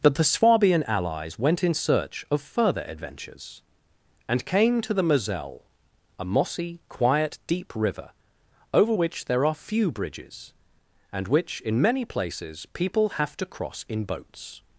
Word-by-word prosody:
But 145 -2 +7
the 160 - +3
Swabian 200 -3 +6
allies 85 - -3
went 155 +9 +2
in 175 -1 +3
search 160 - 0
of 145 0 +2
further 215 +7 0
adventures, 80 0 -11 0.7
and 120 +2 0
came 230 +5 +3
to 220 -1 -2
the 190 -2 +1
Moselle, 100 - -1 0.6
a 95 - -7
mossy, 170 - -1
quiet, 145 +5 +1
deep 180 +2 -3
river, 110 -3 -3 0.6
over 225 +2 +5
which 170 -5 -1
there 125 +3 +2
are 155 0 +2
few 215 +3 -1
bridges, 105 -4 -9 0.6
and 95 -1 -5
which 155 +6 +1
in 115 +3 0
many 245 +2 +3
places 80 - -6
people 210 +4 0
have 150 -3 -3
to 190 - -3
cross - - -8
in 110 -1 -3
boats. - - -10
150 Hz, 150 wpm, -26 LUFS, -, 0.7 s, But